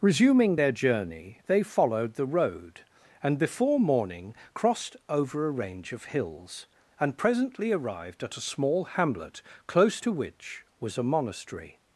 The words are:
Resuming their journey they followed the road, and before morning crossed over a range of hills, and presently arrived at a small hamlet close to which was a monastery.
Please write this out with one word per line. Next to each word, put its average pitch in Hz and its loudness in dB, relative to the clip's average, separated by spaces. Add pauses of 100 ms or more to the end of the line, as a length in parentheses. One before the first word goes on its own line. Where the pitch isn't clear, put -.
Resuming 208 6
their 143 4
journey 101 -2
they 196 4
followed 117 0
the 143 -4
road, 95 -2 (360)
and 143 0
before 254 2
morning 110 0 (200)
crossed - -2 (140)
over 147 -2
a 151 -2
range 95 -6
of - -12
hills, 90 -6 (340)
and 143 -2
presently 233 0
arrived 101 -6
at - -10
a 113 -12
small 147 -2
hamlet - -2 (260)
close 196 4
to - -2
which - -8 (140)
was 117 -6
a 123 -2
monastery. 110 -4 (160)